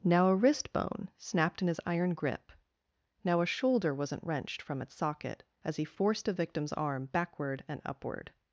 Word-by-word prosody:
Now 175 Hz, +1 st, +7 dB
a 190 Hz, -, +7 dB
wrist 260 Hz, +8 st, +4 dB
bone 210 Hz, -7 st, -2 dB
snapped 165 Hz, 0 st, +1 dB
in 185 Hz, -, +3 dB
his 170 Hz, -2 st, 0 dB
iron 175 Hz, +1 st, +2 dB
grip, 150 Hz, -, -3 dB, 0.7 s
now 175 Hz, -2 st, +4 dB
a -, -, +3 dB
shoulder 235 Hz, -, +3 dB
wasn't 145 Hz, 0 st, -4 dB
wrenched 155 Hz, -6 st, -3 dB
from 140 Hz, -3 st, -5 dB
its -, -, -10 dB
socket 150 Hz, -1 st, -3 dB, 0.2 s
as 160 Hz, -, -2 dB
he 155 Hz, -, -1 dB
forced 215 Hz, +7 st, +1 dB
a 215 Hz, -, +3 dB
victim's 165 Hz, -4 st, -2 dB
arm 140 Hz, -3 st, -2 dB
backward 145 Hz, -3 st, -2 dB
and -, -, -6 dB
upward. -, -, -7 dB
170 Hz, 185 wpm, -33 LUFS, 150-185 Hz, 0.7 s, Now